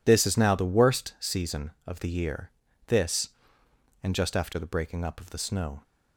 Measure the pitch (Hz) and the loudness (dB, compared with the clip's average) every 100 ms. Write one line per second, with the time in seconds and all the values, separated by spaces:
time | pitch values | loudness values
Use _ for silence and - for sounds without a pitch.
0 | - 110 101 113 107 95 92 101 127 127 | 8 6 6 4 4 4 2 4 4 2
1 | - _ - 95 85 76 73 _ - 87 | -8 _ -6 -4 -4 -6 -8 _ -14 -8
2 | 87 87 82 - - _ _ _ - 113 | -6 -4 -4 -6 -12 _ _ _ 0 0
3 | 82 - - _ _ _ _ _ _ _ | 2 -4 -6 _ _ _ _ _ _ _
4 | 98 92 90 95 82 82 80 87 78 87 | -4 -2 -2 -2 -4 -6 -4 -6 -4 -6
5 | 85 - - - - 98 78 71 _ _ | -6 -8 -14 -10 -6 -4 -4 -8 _ _
6 | _ | _